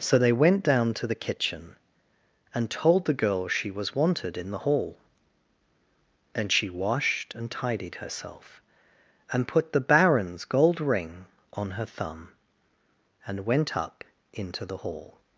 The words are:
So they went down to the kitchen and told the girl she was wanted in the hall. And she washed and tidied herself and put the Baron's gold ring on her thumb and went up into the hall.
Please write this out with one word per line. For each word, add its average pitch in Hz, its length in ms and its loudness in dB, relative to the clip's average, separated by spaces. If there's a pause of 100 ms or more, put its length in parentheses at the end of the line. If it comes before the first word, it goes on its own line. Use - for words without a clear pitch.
So - 160 4
they 120 140 6
went 165 320 4
down 117 320 2
to - 100 -4
the 113 80 -2
kitchen - 640 -6 (800)
and 117 160 -2
told 180 340 4
the 151 80 0
girl 98 340 0
she - 220 -4
was 98 260 -6
wanted 143 400 0
in 90 140 -6
the 101 80 -4
hall. 110 400 -2 (1400)
And 107 180 -2
she 98 200 -2
washed 117 640 -2
and 117 160 -6
tidied 104 480 -4
herself - 640 -12 (680)
and 123 120 2
put - 280 0
the 139 80 2
Baron's 127 640 4
gold 165 340 4
ring 92 460 -2 (280)
on 104 180 -4
her 107 140 -6
thumb 82 440 -8 (1000)
and 98 180 -6
went 139 300 0
up - 300 -4 (280)
into 92 320 -8
the 92 120 -8
hall. 78 420 -10 (180)